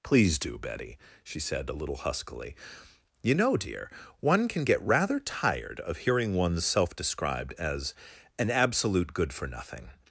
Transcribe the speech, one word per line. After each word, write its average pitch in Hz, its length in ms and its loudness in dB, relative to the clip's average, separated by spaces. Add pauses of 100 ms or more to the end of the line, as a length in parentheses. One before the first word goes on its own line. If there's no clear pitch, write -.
"Please 101 360 6
do, 57 180 -6
Betty," 55 400 -8 (260)
she - 160 -10
said 67 300 -4
a 62 40 -6
little 73 240 -4
huskily. 60 580 -6 (680)
"You 123 140 4
know, 220 200 4
dear, - 360 -6 (280)
one 196 280 4
can 160 160 -2
get - 180 4
rather 160 380 2
tired 65 600 -4
of 85 160 -4
hearing 120 360 2
one's 85 320 2
self 92 300 2
described 65 640 -4
as 71 340 -4 (460)
an 123 100 2
absolute 117 640 2
good 80 180 0
for - 160 -6
nothing. 62 440 -10 (180)